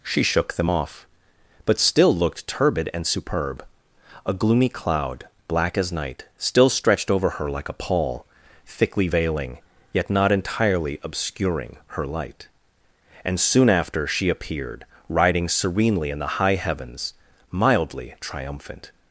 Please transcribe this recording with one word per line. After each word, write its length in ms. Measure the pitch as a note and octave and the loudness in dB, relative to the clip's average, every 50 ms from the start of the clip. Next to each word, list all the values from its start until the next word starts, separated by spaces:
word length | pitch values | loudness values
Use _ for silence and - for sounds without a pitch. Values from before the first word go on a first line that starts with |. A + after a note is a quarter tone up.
| _ | _
She 200 | - - D3 - | -2 0 0 0
shook 320 | - - E2 E2 - - | 2 2 0 0 0 -4
them 160 | - F2 F2 | -2 0 2
off, 400 | F2+ D#2+ D2 - - - - _ _ _ _ _ _ _ _ _ _ _ _ | 0 0 -2 -4 -10 -20 -20 _ _ _ _ _ _ _ _ _ _ _ _
but 140 | - A2 - | 0 0 2
still 360 | - - - D3 F3 F3+ G#2+ | 2 2 4 6 6 6 4
looked 320 | E2+ E2+ D#2+ - - - | 4 2 0 0 -4 -12
turbid 420 | - - - C3+ D3+ A#2+ E2+ D#2+ - - | -12 -2 0 0 2 2 0 -4 -4 -4
and 100 | E2+ E2 | -4 -4
superb. 600 | - - F#2+ - - - E2+ D2 C2+ C2+ - - - _ _ _ _ _ _ _ - - - _ | -2 -4 -4 -4 -4 -4 -2 -2 -4 -6 -10 -14 -20 _ _ _ _ _ _ _ -20 -20 -8 _
A 80 | - | -4
gloomy 360 | G2 F#2 A2+ G#2+ A2+ B2 B2+ B2 | -2 2 2 4 4 4 4 2
cloud, 580 | - - - F#2 D#2+ D2+ C#2+ C2 C2 - - - _ _ _ - | 0 -4 -2 -2 0 0 -2 -4 -8 -10 -14 -20 _ _ _ -2
black 280 | E2 E2 E2 F2 - | 0 0 0 0 0
as 140 | G2 F#2 F2+ | -2 -2 -2
night, 360 | F2 D#2+ D2 C2 C2 - - _ _ | -4 -4 -6 -6 -10 -12 -20 _ _
still 320 | _ - - - B2 B2+ C3+ | _ -8 0 6 6 6 6
stretched 420 | - - - A#2 G2+ - - - | 4 2 4 4 2 4 2 0
over 200 | G2 F#2+ F#2 E2+ | 0 2 2 0
her 200 | - - D#2 D2 | -2 -2 -6 -4
like 180 | C#2+ C#2 - - | -4 -6 -8 -8
a 40 | |
pall, 520 | - - - - F#2 F2 D#2 C2 B1 - - _ _ _ _ - - - _ | -10 -10 -4 0 0 0 0 -2 -4 -8 -12 _ _ _ _ -20 -20 -20 _
thickly 440 | - - - - - - G#2 F#2+ | -20 0 0 0 0 2 0 0
veiling, 520 | E2+ F2 E2+ E2 E2 D#2 D2+ C#2 B1+ B1 - _ _ _ _ _ _ | 2 2 2 0 0 -2 -2 -4 -6 -10 -14 _ _ _ _ _ _
yet 180 | - F2+ F2 - | -2 -2 0 2
not 220 | G2+ G2 G2 G2 | 2 2 4 4
entirely 680 | G2+ G2 F#2+ - - - A2+ G#2 F#2+ F2 D#2+ C#2+ C#2+ - | 2 2 0 -4 -2 0 2 2 2 0 0 -4 -6 -6
obscuring 760 | - E2 D#2+ - - - _ - G2 F#2 E2+ D2+ B1 A#1 - - _ _ | -8 -10 -8 -6 -8 -8 _ -2 -2 0 0 -2 -6 -8 -14 -20 _ _
her 180 | - - D2 | -6 -6 -4
light, 400 | C#2 D2+ E2 C#2+ A1+ - _ - _ _ _ _ _ _ _ _ _ _ _ _ _ - - - | -4 -4 -6 -6 -8 -12 _ -20 _ _ _ _ _ _ _ _ _ _ _ _ _ -20 -8 -4
and 160 | - F#2 F2 | -4 0 0
soon 300 | - - - B2+ C3 A#2 | 0 4 6 6 6 8
after 360 | G2 F2 D2+ - - D#2+ D2 | 6 4 2 0 -2 -4 -2
she 220 | C#2 - - G2 F2+ | -2 -2 0 0 0
appeared, 560 | E2 - - - D#2+ D2 C2 A#1+ A1+ B1 - _ - - _ - | 0 -2 -4 -8 -6 -6 -6 -8 -10 -14 -16 _ -20 -20 _ -2
riding 400 | E2+ D#2+ F2 F2+ E2+ F2 F2 E2+ | 2 4 4 4 4 2 0 0
serenely 600 | - - - F#2+ F2 G2+ A2 A#2 G#2+ F2+ D#2 D2 | -2 0 -2 0 2 2 2 2 2 0 -2 -4
in 80 | C#2+ D2 | -4 -4
the 180 | C#2+ C#2+ - | -6 -6 -2
high 200 | - G2 F#2+ G2 | 0 0 0 0
heavens, 580 | F#2 - F2+ D#2 D2 - B1 A#1+ C2 - - - _ _ _ _ _ _ _ | 0 -2 -4 -4 -4 -8 -12 -10 -10 -10 -10 -12 _ _ _ _ _ _ _
mildly 680 | - F2+ G#2+ C3 B2+ F2+ E2 - - C2 B1 A#1 - _ | -2 0 2 4 4 2 0 -2 -6 -12 -12 -12 -14 _
triumphant. 720 | - - - D2 C2+ C#2 D2 C#2+ - - - - - - _ _ _ _ | -12 -10 -10 -8 -8 -8 -10 -10 -12 -14 -14 -14 -16 -20 _ _ _ _